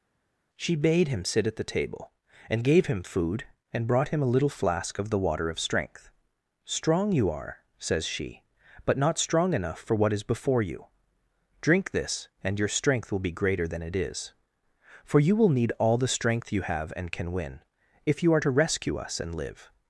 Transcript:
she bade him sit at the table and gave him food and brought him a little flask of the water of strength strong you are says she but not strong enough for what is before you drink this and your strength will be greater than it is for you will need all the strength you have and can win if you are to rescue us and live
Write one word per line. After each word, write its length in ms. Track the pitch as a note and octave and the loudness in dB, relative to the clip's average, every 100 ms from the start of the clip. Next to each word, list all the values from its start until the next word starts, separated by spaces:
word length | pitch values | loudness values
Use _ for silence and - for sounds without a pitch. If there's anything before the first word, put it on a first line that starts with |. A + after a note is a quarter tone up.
| _ _ _ _ _ _ | _ _ _ _ _ _
she 180 | - | -2
bade 340 | E3 D#3+ E3+ D#3+ | 2 4 4 2
him 160 | A2 | 0
sit 220 | F2 A2+ G#2+ | 0 0 0
at 100 | - | -2
the 80 | |
table 480 | G#2 E2+ C2+ - - _ _ - - | -4 -2 -4 -8 -16 _ _ -20 -4
and 160 | A2+ | 0
gave 220 | B2 E3+ F3 | 6 4 4
him 160 | G2+ | -4
food 420 | - F#2+ E2 G#2 - _ _ | -2 -2 0 -2 -8 _ _
and 140 | A#2+ A#2 | -4 0
brought 220 | B2 C#3+ | 0 2
him 120 | D#3 | 0
a 100 | C3 | 2
little 200 | B2+ C#3+ | 2 2
flask 480 | - F#2 E2+ - - | 0 0 0 -4 -6
of 100 | G#2+ | -2
the 100 | G#2 | 0
water 300 | F#2 D#2 E2 | 0 0 -2
of 100 | D#2+ | -4
strength 520 | - G#2+ C#2+ - - _ _ _ _ _ | -2 -2 -2 -14 -20 _ _ _ _ _
strong 480 | - - - E3 G#3 | -10 -4 0 2 2
you 180 | E3 F#2+ | 2 2
are 320 | D2 A#1 - _ _ | -2 -10 -14 _ _
says 260 | - E2+ | -4 -2
she 380 | D#2+ - C2 A#1 _ _ _ - | -2 -6 -8 -10 _ _ _ -6
but 140 | - B2+ | -2 2
not 200 | C#3+ E3 | 0 0
strong 360 | - E3 F#3 | 0 2 2
enough 260 | C3+ F2 - | 0 -2 -8
for 160 | - A2 | -2 2
what 160 | G#2 | 2
is 100 | G#2 | 2
before 400 | - A#2 - B2 | -2 -2 0 0
you 260 | G2 B1 - _ _ _ _ _ _ _ | 0 -6 -14 _ _ _ _ _ _ _
drink 300 | D3 F#3 F#3+ | 2 2 2
this 380 | F#2 C#2 - - _ | -4 -4 -8 -12 _
and 160 | F#2+ G2 | -6 -2
your 100 | G#2 | -2
strength 440 | - - B2+ - | 0 0 0 -2
will 80 | G2 | -4
be 100 | F#2 | -2
greater 380 | E2 G2 F#2+ E2 | 0 0 0 -2
than 140 | E2 | -4
it 120 | E2 | -4
is 400 | F#2 D2 - - _ _ _ _ _ _ - | -4 -4 -6 -14 _ _ _ _ _ _ -20
for 160 | - D3+ | 2 4
you 160 | D3+ G#3 | 4 4
will 140 | G#3+ | 4
need 220 | C3 A#2 - | 4 2 2
all 180 | A2+ A#2+ | 2 4
the 120 | B2+ | 0
strength 440 | - A#2 A#2 - | 0 0 -2 -2
you 100 | G2+ | -4
have 300 | - D#2+ D#2 - | -2 -4 -4 -8
and 160 | F2 | -8
can 200 | - F2 | -6 -4
win 280 | F2+ D2 C2 _ _ _ _ | -4 -6 -12 _ _ _ _
if 180 | - D3 | -4 2
you 100 | E3+ | 2
are 80 | D#3 | 4
to 100 | D3+ | 2
rescue 460 | C3 D#3+ - - D2 | 2 0 -2 -4 -6
us 240 | - - | -6 -8
and 140 | E2+ | -6
live 360 | E2 C2 G#1 - _ | -6 -8 -10 -20 _